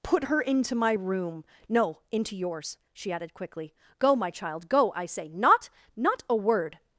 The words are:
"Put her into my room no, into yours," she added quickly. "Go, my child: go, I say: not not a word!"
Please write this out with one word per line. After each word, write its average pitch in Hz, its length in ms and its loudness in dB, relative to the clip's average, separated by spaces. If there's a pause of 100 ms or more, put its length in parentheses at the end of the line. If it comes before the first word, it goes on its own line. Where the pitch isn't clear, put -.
"Put - 220 0
her 302 160 0
into 262 320 0
my 226 200 2
room 185 520 -4 (240)
no, 214 320 0 (100)
into 220 240 -2
yours," 175 440 -6 (160)
she - 180 -8
added 170 220 -8
quickly. 160 400 -12 (260)
"Go, 269 160 6
my 185 160 -2
child: 165 380 -8
go, 196 260 4
I 180 100 -4
say: 160 220 -8
not 233 420 4 (240)
not 339 360 0
a 233 80 4
word!" 190 420 0 (180)